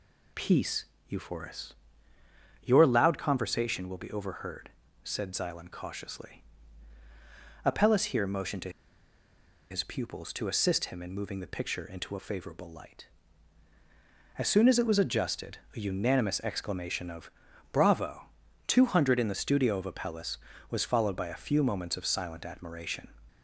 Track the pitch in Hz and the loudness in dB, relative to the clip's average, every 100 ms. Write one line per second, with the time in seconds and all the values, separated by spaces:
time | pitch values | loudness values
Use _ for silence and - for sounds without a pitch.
0 | _ _ _ - - 165 - - - _ | _ _ _ -10 4 4 4 -6 -10 _
1 | _ 95 - 85 - - - - - - | _ -10 -8 -10 -8 -12 -14 -18 -20 -20
2 | - - - - - - - 131 160 120 | -20 -20 -20 -20 -20 -14 4 8 8 8
3 | 151 - - 135 - - 117 - 92 92 | 4 2 0 0 0 -2 -2 -2 -6 -8
4 | 101 104 98 - 90 78 - - - - | -6 -6 -6 -6 -10 -10 -16 -20 -20 -18
5 | - - 98 92 90 85 85 - 90 - | -8 -6 -4 -4 -6 -6 -12 -10 -8 -8
6 | - - - - - - - - - - | -12 -12 -14 -16 -20 -20 -20 -20 -20 -20
7 | - - - - - - 143 - 220 214 | -20 -20 -20 -20 -20 -2 -2 4 4 4
8 | - 120 98 98 95 98 - - _ _ | 2 0 0 -2 -4 -6 -8 -12 _ _
9 | - _ _ _ _ _ _ 92 - - | -20 _ _ _ _ _ _ -8 -6 -6
10 | 120 87 82 - 101 - 180 165 - 90 | -6 -6 -8 -4 -2 2 2 2 -2 -8
11 | 87 98 101 98 90 - - - 85 92 | -6 -6 -4 -6 -6 -6 -4 -6 -6 -8
12 | - 98 - 98 90 82 87 80 - - | -6 -8 -4 -6 -6 -12 -14 -14 -16 -20
13 | - - _ _ - _ _ _ - - | -20 -20 _ _ -20 _ _ _ -20 -20
14 | _ _ - - - 202 240 240 233 202 | _ _ -16 -4 2 6 6 6 4 2
15 | 151 117 90 - 92 - - 117 101 95 | 2 0 -2 -4 -10 -14 -12 -6 -2 0
16 | 113 135 104 - 110 - - 92 87 - | 2 2 2 -2 -4 -6 -6 -6 -4 -6
17 | 87 82 - _ - - - 131 190 131 | -6 -10 -14 _ -20 -20 -2 4 4 4
18 | 87 71 - - - _ - 247 254 180 | 0 -6 -20 -20 -20 _ 2 6 6 6
19 | 135 123 110 95 - 139 123 98 92 - | 6 4 2 -2 2 4 4 2 -2 -6
20 | 90 82 - - - - - 113 - 120 | -6 -6 -8 -10 -12 -20 -6 -4 0 2
21 | 107 92 90 80 - 147 135 98 87 - | 2 0 -6 -8 0 2 4 0 -4 -6
22 | - - 87 80 85 80 85 85 85 - | -4 -4 -4 -6 -10 -10 -10 -10 -8 -10
23 | - - - _ | -10 -20 -20 _